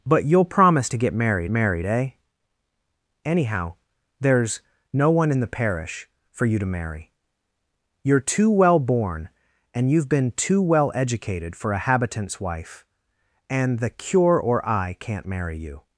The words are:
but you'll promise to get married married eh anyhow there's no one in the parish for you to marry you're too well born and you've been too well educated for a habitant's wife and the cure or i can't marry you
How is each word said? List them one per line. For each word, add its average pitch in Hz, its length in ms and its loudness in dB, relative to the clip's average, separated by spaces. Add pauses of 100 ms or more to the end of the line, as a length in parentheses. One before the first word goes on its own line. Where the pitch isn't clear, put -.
but 151 200 2
you'll 175 200 4
promise 175 460 4
to 120 80 -4
get 113 160 0
married 104 360 0
married 101 360 0
eh 120 260 -2 (1120)
anyhow 107 500 -2 (460)
there's 123 420 2 (300)
no 143 180 2
one 165 200 2
in 135 100 2
the 120 80 -2
parish 92 600 -4 (220)
for - 160 -2
you 110 140 2
to 101 60 -2
marry 82 460 -6 (920)
you're 135 160 4
too 214 320 0
well 180 280 6
born 107 500 -2 (440)
and 123 160 0
you've 147 200 2
been 131 220 0
too - 300 0
well 160 320 2
educated 104 640 -4
for 107 180 -4
a 98 60 -2
habitant's 117 600 -2
wife 85 460 -8 (640)
and 127 300 -2
the 117 100 -2
cure 175 500 2
or 120 280 -2
i 95 320 -2
can't 104 260 -8
marry 90 320 -6
you 76 260 -12 (140)